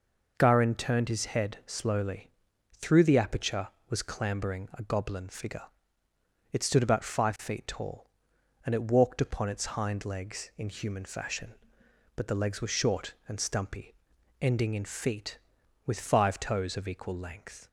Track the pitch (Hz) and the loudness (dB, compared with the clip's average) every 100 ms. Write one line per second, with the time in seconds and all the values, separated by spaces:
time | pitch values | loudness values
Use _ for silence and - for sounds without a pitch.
0 | _ _ _ _ 127 120 117 110 - 120 | _ _ _ _ 6 8 4 0 0 0
1 | 117 113 - 117 101 - - - 117 104 | 0 -2 -2 -2 -2 -6 -12 -4 0 0
2 | 98 95 - _ _ _ _ _ - 160 | 0 -6 -14 _ _ _ _ _ 6 8
3 | 160 131 104 - - 104 - _ _ 107 | 10 6 4 -2 -2 -4 -6 _ _ -6
4 | - - 107 101 98 92 101 - 104 107 | -6 -2 -2 0 -2 -4 -8 -12 -2 -2
5 | 98 98 92 - 110 - - _ _ _ | -2 -8 -8 -10 -8 -10 -14 _ _ _
6 | _ _ _ _ _ 135 - 139 120 110 | _ _ _ _ _ -4 2 2 4 0
7 | - - 110 104 - 107 - - 104 101 | 0 0 0 0 -8 -8 -8 -8 -8 -10
8 | _ _ _ _ _ _ - 117 113 123 | _ _ _ _ _ _ -4 -2 4 6
9 | 123 - 135 - 104 101 - - 104 101 | 6 4 -2 0 -4 -4 -6 -4 -2 -4
10 | 101 98 98 - - - 107 - 110 95 | -4 -8 -8 -10 -12 -10 -10 -6 -6 -6
11 | 95 - - - - - _ _ _ _ | -8 -8 -6 -8 -10 -18 _ _ _ _
12 | _ - 107 104 104 101 110 - 120 92 | _ -8 -2 0 0 -2 -4 0 2 0
13 | - - - 104 - 110 98 107 - _ | -6 -16 -12 -6 -2 -2 -4 -10 -14 _
14 | _ _ _ _ 139 120 113 107 104 - | _ _ _ _ 0 2 0 -2 -6 -4
15 | 131 107 - - _ _ _ _ - 113 | -4 -4 -10 -16 _ _ _ _ -6 -4
16 | - 117 101 - - 107 92 - 98 90 | 4 6 6 2 -2 -2 -2 -4 -6 -8
17 | - 90 87 85 - - - | -8 -8 -8 -12 -18 -20 -20